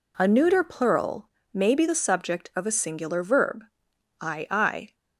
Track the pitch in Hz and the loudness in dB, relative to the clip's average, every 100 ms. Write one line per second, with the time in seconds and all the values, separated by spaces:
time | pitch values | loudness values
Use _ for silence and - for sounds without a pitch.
0 | _ - 190 226 339 370 339 - 247 165 | _ 0 4 4 4 2 0 -2 0 2
1 | - - - _ _ 190 196 277 320 320 | 0 -8 -14 _ _ 0 2 2 2 0
2 | - 180 - 175 - - 202 214 160 160 | 0 -2 -2 -8 -6 -6 -4 -4 -4 -8
3 | 156 175 180 269 - - - _ _ _ | -6 -6 0 2 2 -4 -16 _ _ _
4 | _ _ 160 156 - 202 202 - 214 _ | _ _ -8 -8 -4 0 0 -2 -14 _
5 | _ | _